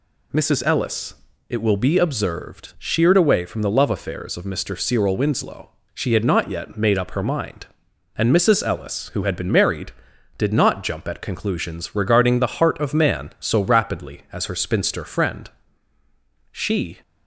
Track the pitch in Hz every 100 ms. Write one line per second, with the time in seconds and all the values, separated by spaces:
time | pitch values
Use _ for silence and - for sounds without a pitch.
0 | _ _ _ 147 151 143 151 151 - -
1 | - - _ _ _ 117 110 98 123 170
2 | 165 120 98 82 73 - - - - -
3 | 170 190 156 101 87 110 104 113 139 95
4 | - 71 - - 95 92 - 95 - 120
5 | 101 95 147 131 101 - - _ _ -
6 | 127 113 117 202 - 90 - 110 107 95
7 | 92 101 104 147 85 - - _ _ _
8 | _ - 113 165 226 208 - 82 76 -
9 | - 107 98 87 90 147 175 78 92 -
10 | - _ _ - 104 110 202 - - 80
11 | 92 85 - 90 104 85 - 82 - 104
12 | 95 120 123 123 120 - 165 - 143 156
13 | 151 76 71 - - 110 98 117 107 85
14 | 71 71 _ 92 - 90 - 104 - -
15 | 78 - 135 82 82 _ _ _ _ _
16 | _ _ _ _ _ - - 214 90 -
17 | _ _